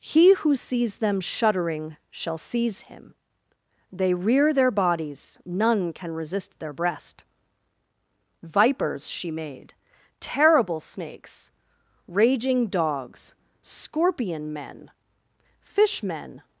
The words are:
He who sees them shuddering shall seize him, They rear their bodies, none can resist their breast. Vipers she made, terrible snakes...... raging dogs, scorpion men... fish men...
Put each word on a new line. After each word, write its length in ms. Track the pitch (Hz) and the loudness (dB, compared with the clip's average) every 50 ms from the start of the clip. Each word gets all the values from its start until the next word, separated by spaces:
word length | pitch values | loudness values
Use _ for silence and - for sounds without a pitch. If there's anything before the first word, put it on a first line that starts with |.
| - | -14
He 300 | - - 320 339 370 392 | 4 6 8 8 8 8
who 220 | - - 302 285 | 6 4 2 2
sees 420 | 254 - - 262 240 240 220 - | 2 0 -2 0 0 0 -2 0
them 240 | - 220 208 196 190 | -2 0 0 0 0
shuddering 720 | 180 - - - 233 214 202 185 170 170 160 156 156 156 151 _ _ _ | -2 -4 -2 2 2 2 2 2 -2 -2 -2 -4 -6 -8 -10 _ _ _
shall 300 | - - - - 160 160 | -12 -8 -6 -6 -4 -4
seize 420 | - - - 240 233 233 196 - | -4 -4 -2 0 0 -2 -4 -6
him, 320 | - - - - - 196 _ _ _ _ _ _ _ _ _ _ _ _ _ _ _ _ - | -12 -14 -20 -20 -20 -20 _ _ _ _ _ _ _ _ _ _ _ _ _ _ _ _ -4
They 220 | 170 190 185 180 | -2 0 0 0
rear 360 | 180 180 208 254 277 294 302 | 0 2 2 4 4 4 4
their 200 | 294 277 262 254 | 4 2 2 2
bodies, 680 | 202 202 185 175 175 165 160 147 143 - - - - _ _ | 2 2 2 2 0 0 -4 -8 -8 -10 -12 -14 -14 _ _
none 480 | 180 175 190 214 233 233 208 180 170 165 | -6 -2 0 2 2 2 2 0 -2 -4
can 200 | - 180 170 160 | -6 -10 -8 -6
resist 460 | 160 160 151 175 196 - - _ _ | -6 -6 -4 -4 -4 -6 -6 _ _
their 140 | 165 151 143 | -10 -10 -4
breast. 500 | 143 170 175 156 - - - - - - _ _ _ _ _ _ _ _ _ _ _ _ _ _ _ _ _ _ _ _ _ _ _ | -2 -2 -2 -2 -4 -12 -14 -16 -16 -20 _ _ _ _ _ _ _ _ _ _ _ _ _ _ _ _ _ _ _ _ _ _ _
Vipers 680 | - 165 - 196 214 269 269 - 180 147 143 143 - | -20 -2 2 4 4 4 2 0 -2 -2 -2 -4 -6
she 220 | - - - - 170 | -6 -6 -6 -6 -6
made, 460 | 156 160 160 151 135 - - - _ _ _ _ _ _ _ _ _ _ | -6 -6 -8 -8 -10 -14 -16 -20 _ _ _ _ _ _ _ _ _ _
terrible 600 | - - - 254 302 320 330 277 214 - 165 160 | -12 -8 0 4 6 6 6 6 4 2 -2 -6
snakes...... 720 | - - - 196 170 143 123 - - - - - - - _ _ _ _ _ _ _ _ _ _ _ | -6 -8 -8 -8 -8 -8 -10 -14 -12 -10 -10 -10 -10 -12 _ _ _ _ _ _ _ _ _ _ _
raging 580 | - 170 190 220 247 269 240 233 262 254 254 240 | -4 2 4 4 4 4 2 0 0 2 2 0
dogs, 680 | 185 196 180 160 156 147 139 127 - - - - - _ _ _ _ _ _ | 0 0 0 0 0 0 -2 -6 -10 -12 -12 -12 -12 _ _ _ _ _ _
scorpion 920 | _ - - - - - - 302 330 370 - - 233 185 165 151 151 151 | _ -8 -6 -6 -6 -4 0 2 2 2 2 0 -4 -4 -4 -4 -6 -6
men... 380 | 151 151 135 120 110 92 - - _ _ _ _ _ _ _ _ _ _ _ _ _ _ | -8 -8 -10 -10 -12 -16 -18 -20 _ _ _ _ _ _ _ _ _ _ _ _ _ _
fish 400 | _ _ - - 427 403 - - | _ _ 2 4 4 4 2 -4
men... 400 | - 190 165 151 143 131 120 151 _ _ _ _ | -4 -6 -6 -6 -10 -14 -16 -18 _ _ _ _